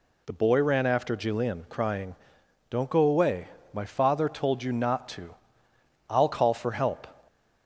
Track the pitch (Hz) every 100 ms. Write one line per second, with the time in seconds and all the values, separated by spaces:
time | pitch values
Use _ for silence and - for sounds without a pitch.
0 | _ _ - 92 110 127 147 135 127 123
1 | - 110 113 107 120 87 82 - 110 101
2 | 92 87 _ _ _ _ _ 120 135 170
3 | 147 147 170 92 85 - - 107 101 -
4 | 131 147 151 - 139 127 127 120 120 131
5 | - - 87 - _ _ _ _ _ _
6 | - 113 151 - 120 117 120 110 131 90
7 | - - _ _ _ _